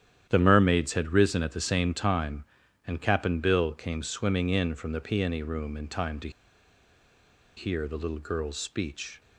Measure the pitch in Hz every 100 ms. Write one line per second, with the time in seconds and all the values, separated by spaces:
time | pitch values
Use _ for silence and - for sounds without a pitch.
0 | _ _ _ 92 92 101 92 87 78 90
1 | 78 92 98 92 80 85 - 92 87 85
2 | 101 90 76 73 - _ _ _ - 85
3 | - 98 98 85 90 92 82 76 - 80
4 | - - 104 95 90 95 87 80 80 80
5 | - 107 92 82 76 80 76 73 78 -
6 | 82 76 78 - _ _ _ _ _ _
7 | _ _ _ _ _ - 101 85 76 76
8 | 82 78 73 82 76 73 - - 80 -
9 | - - _